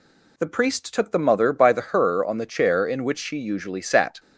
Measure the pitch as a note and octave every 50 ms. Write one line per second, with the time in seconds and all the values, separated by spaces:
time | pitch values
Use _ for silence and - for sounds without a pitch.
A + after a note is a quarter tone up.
0 | _ _ _ _ _ _ _ _ E3 E3 - - B3 C4 - - - - - -
1 | A3 - - F3 D3+ C3+ A2+ G2 A2+ C3 C#3+ - C3 B2 A#2 A#2 - - - F#3+
2 | C3 F#2 F2 F#2+ - G2+ A2 A2+ A2+ - - - B2+ G2 F2 F#2 G2+ E2 B2+ C3+
3 | B2+ B2+ C#3+ - - - D3+ D3 B2 G#2+ G2+ G2 F2+ G2+ F#2 F#2+ - - - A#2
4 | E2 - - - _ _ _